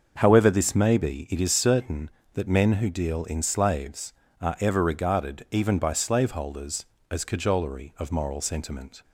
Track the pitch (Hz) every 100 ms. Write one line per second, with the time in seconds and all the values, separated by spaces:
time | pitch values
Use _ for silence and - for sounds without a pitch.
0 | _ - 104 113 107 95 - 101 107 117
1 | 76 67 76 87 90 - 120 127 120 76
2 | 78 _ _ - 92 95 104 104 110 90
3 | 85 80 80 80 82 - 101 76 69 -
4 | - _ _ _ 85 82 104 95 85 73
5 | 90 98 69 71 - 107 110 95 80 80
6 | - 117 127 85 71 71 71 - - _
7 | _ 87 - 95 104 95 76 67 71 -
8 | 80 85 71 71 - 80 - 69 65 -
9 | _